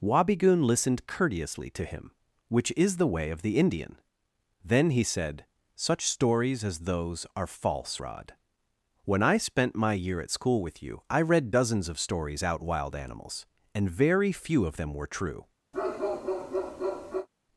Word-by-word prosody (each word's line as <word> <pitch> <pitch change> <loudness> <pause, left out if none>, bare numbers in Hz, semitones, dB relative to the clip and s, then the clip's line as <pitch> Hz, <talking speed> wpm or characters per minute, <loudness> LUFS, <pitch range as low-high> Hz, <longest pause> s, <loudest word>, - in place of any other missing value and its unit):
Wabigoon 180 -1 +5
listened 120 +1 +3
courteously - - -2
to - - -6
him, - - -12 0.4
which 120 +1 +2
is 185 +2 +3
the 175 -5 +3
way 80 -2 -2
of 80 0 -8
the 105 - +1
Indian. - - +1 0.7
Then 135 +8 +5
he 125 -6 +3
said: 80 -9 -3 0.3
"Such - - 0
stories 120 +1 +2
as 90 -3 -5
those 85 -2 -3
are - - -6
false, - - -2
Rod. - - -12 0.7
When 100 +1 +1
I 215 - +6
spent 130 - +1
my 110 -1 +2
year 90 -2 -3
at - - -10
school 125 -5 +1
with 80 - -9
you - - -11
I 145 +5 +4
read 165 -9 +3
dozens 115 -6 +2
of 85 -2 -8
stories 75 -3 -3
out 85 -3 -1
wild 75 -4 -3
animals, 70 -4 -9 0.3
and 100 -4 -2
very 185 +6 +5
few 160 - +1
of 80 -1 -6
them 75 -3 -6
were 75 0 -7
true. - - -6
105 Hz, 155 wpm, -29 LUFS, 85-140 Hz, 0.7 s, I